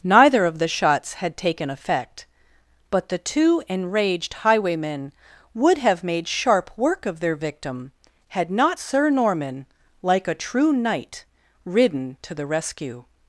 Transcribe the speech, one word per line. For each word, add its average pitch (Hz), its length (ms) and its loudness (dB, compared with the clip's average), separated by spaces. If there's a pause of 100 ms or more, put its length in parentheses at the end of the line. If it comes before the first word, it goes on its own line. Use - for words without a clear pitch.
Neither 226 420 6
of 160 140 -2
the 165 80 0
shots 151 480 0
had 175 220 -8
taken 165 320 -2
effect, 139 560 -6 (640)
but 185 200 -2
the 180 80 -2
two 320 520 2
enraged 185 640 -2
highwaymen 160 760 0 (420)
would 294 240 4
have 208 260 2
made 170 240 -4
sharp - 480 0
work 302 300 -2
of 175 140 -6
their 165 160 -2
victim 139 560 -8 (380)
had 170 200 -4
not 269 300 0
Sir 285 320 0
Norman, 160 560 0 (360)
like 185 260 2
a 165 60 -2
true 285 380 0
knight, 233 540 -4 (400)
ridden 165 560 0
to - 120 -14
the 147 120 -8
rescue. 139 580 -6 (240)